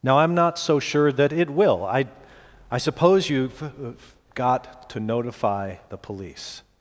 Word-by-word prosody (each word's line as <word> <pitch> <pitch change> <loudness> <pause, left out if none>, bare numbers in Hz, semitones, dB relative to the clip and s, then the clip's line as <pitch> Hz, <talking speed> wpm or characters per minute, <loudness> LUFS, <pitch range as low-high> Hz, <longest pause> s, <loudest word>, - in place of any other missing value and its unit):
Now 130 +2 +4
I'm 160 +3 +3
not 170 0 +2
so 165 -3 +1
sure 150 +1 +2
that 145 +2 +2
it 170 +1 0
will. 195 +8 +2
I 135 +1 0 0.6
I 120 - -3
suppose 175 +7 +3
you've 130 0 -3 0.7
got 125 0 -3
to - - -9
notify 110 -4 -4
the 95 - -13
police." 95 -2 -13
135 Hz, 150 wpm, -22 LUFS, 120-160 Hz, 0.7 s, Now